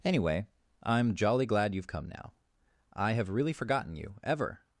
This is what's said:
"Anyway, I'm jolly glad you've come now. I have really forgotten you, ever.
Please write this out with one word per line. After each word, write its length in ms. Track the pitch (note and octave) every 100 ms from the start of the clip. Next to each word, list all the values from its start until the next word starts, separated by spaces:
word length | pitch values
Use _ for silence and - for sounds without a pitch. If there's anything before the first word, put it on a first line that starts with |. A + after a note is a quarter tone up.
"Anyway, 440 | F#3+ F3 E2 D#2+ A2 _ _ _
I'm 320 | - A#2 A#2+
jolly 320 | F#2+ G#2 B2+
glad 300 | B2+ G#2 G#2
you've 120 | F#2+ F2+
come 220 | E2 -
now. 240 | - - _ _ _ _ _ _
I 200 | - G#2
have 160 | A2+ F#2+
really 240 | G#2+ D3+
forgotten 420 | D#3 A#2+ C3+ -
you, 200 | D#2 - G2
ever. 380 | - D3 - - _ _